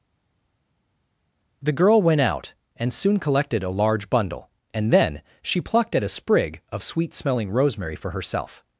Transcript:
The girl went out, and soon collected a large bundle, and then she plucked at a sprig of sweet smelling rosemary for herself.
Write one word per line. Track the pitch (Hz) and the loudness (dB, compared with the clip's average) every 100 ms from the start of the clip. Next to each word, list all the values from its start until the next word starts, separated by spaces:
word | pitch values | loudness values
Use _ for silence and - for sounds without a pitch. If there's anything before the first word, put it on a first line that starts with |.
| _ _ _ _ _ _ _ _ _ _ _ _ _ _ _ _ | _ _ _ _ _ _ _ _ _ _ _ _ _ _ _ _
The | 143 139 | -4 2
girl | 185 220 | 4 6
went | 170 156 | 4 4
out, | 117 71 - _ _ | 2 0 -8 _ _
and | _ 120 | _ -4
soon | - 196 208 | 0 0 0
collected | 151 139 147 110 | 2 0 0 -2
a | 92 | -2
large | 95 110 110 104 | 0 2 0 0
bundle, | 127 98 67 - _ _ | 0 0 -6 -14 _ _
and | 113 107 | -4 2
then | 175 104 71 _ _ | 2 2 -4 _ _
she | - 185 | -4 -4
plucked | - 226 226 | 0 -2 0
at | 143 | -2
a | 101 | -2
sprig | - - 196 82 80 _ | -6 0 0 0 -8 _
of | 101 | -6
sweet | - 165 170 | -4 -2 -4
smelling | - 143 123 101 | -2 -2 -2 -2
rosemary | 113 143 110 82 78 | 0 0 -2 -8 -6
for | 92 | -6
herself. | 87 - 104 62 - _ | -6 -4 -4 -6 -16 _